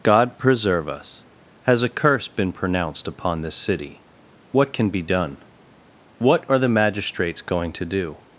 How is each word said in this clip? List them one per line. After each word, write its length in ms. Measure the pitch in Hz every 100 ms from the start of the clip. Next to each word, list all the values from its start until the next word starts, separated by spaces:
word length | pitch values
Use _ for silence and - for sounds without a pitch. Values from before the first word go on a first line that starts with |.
"God 360 | 110 107 123 -
preserve 500 | 127 123 104 87 73
us! 360 | 71 - - - _ _ _
Has 200 | - 120
a 60 | 120
curse 380 | - 151 135 -
been 260 | - 92
pronounced 540 | - 92 90 85 73 -
upon 340 | - 92 82
this 140 | 80
city? 480 | - - 85 71 - _ _ - _ _
What 220 | 131 139
can 160 | - 107
be 140 | 92
done? 340 | 82 92 80 67 - - - - - _ _ _
What 280 | 123 165 -
are 100 | 135
the 120 | 127
magistrates 720 | 110 107 101 - - 87 82
going 320 | - 87 85
to 100 | -
do?" 360 | 85 95 85 76 -